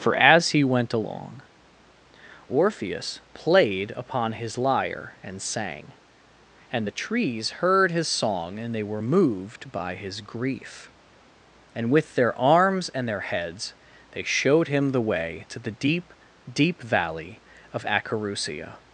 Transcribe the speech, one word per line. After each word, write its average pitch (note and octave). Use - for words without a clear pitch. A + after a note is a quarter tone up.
For A2+
as C#3+
he D3+
went B2
along A2
Orpheus A#2+
played A2
upon A#2
his A2+
lyre A#2+
and G2
sang, F#2
and A2+
the G2+
trees C#3
heard F#3
his E3
song G2
and A#2
they G#2+
were G#2+
moved A#2
by F2+
his G2+
grief, A#2
and A#2
with D3+
their A#2+
arms F3+
and B2
their G2+
heads F2
they G2+
showed D3
him C#3
the B2+
way E2+
to -
the A#2
deep, D3+
deep F3
valley F2
of B2
Acherusia. G2+